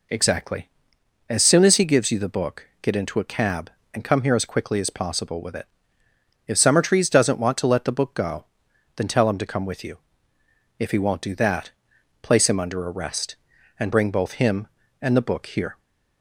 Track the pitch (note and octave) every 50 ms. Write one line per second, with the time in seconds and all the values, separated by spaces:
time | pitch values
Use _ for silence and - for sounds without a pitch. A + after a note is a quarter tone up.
0 | _ _ A2+ G#2+ - - F#2 E2 - - F#2+ F2 - _ _ _ _ _ _ _
1 | _ _ _ _ _ _ A#2 G#2+ - - - E3+ F#3+ G3 F#3+ - G3 D#3 D3+ C3
2 | A2 - A#2+ G2 G2+ F2+ - G2 F2 C#2+ - - - _ _ _ - - G2+ G#2
3 | F#2+ - - A2 F#2+ - - - A#2 G2+ F2+ E2 E2 - _ _ _ _ - A2
4 | - - D3 C#3 A#2+ C#3 B2 A2+ - - - A#2+ - - A2 G2+ F#2+ - _ -
5 | F#2+ F2 - - G#2 - E2 E2+ - F2+ D#2+ D#2 - _ _ _ _ _ _ _
6 | _ _ _ _ _ _ _ _ _ - G#2+ - - C3+ C#3 E3 E3 - G3 F#3+
7 | F3+ - - C#3 A#2+ C#3+ B2 G#2 A#2 A#2+ C3 - - B2+ B2 A#2+ _ - B2 -
8 | C3+ - _ - G2 E2+ D#2+ D#2 - _ _ _ _ _ _ _ _ _ _ -
9 | A2+ F#2+ - C3 A2+ A2 G#2 F#2 G#2 - - G2+ F#2+ F#2+ F2+ - - - E2 _
10 | _ _ _ _ _ _ _ _ _ _ _ _ _ _ _ _ A2+ - - G#2
11 | F#2+ G2+ F#2+ F2+ - G#2 F#2 - A#2+ G#2 F#2 E2 - - _ _ _ _ _ _
12 | _ _ _ _ - - B2 A2+ - - G#2+ F#2+ F2+ F2+ F#2+ F#2 F2 F2+ F2 F#2+
13 | E2 D2 - - - - - _ _ _ _ _ _ _ _ _ A2+ G2 G#2 A2
14 | G#2 G#2 G2 G2 F#2 - - - C3 A2+ G2 G2 G#2+ _ _ _ _ _ _ _
15 | - C3 B2 B2+ A#2+ - F#2 D#2+ - - - A2+ F2+ - - _ _ _ _ _
16 | _ _ _ _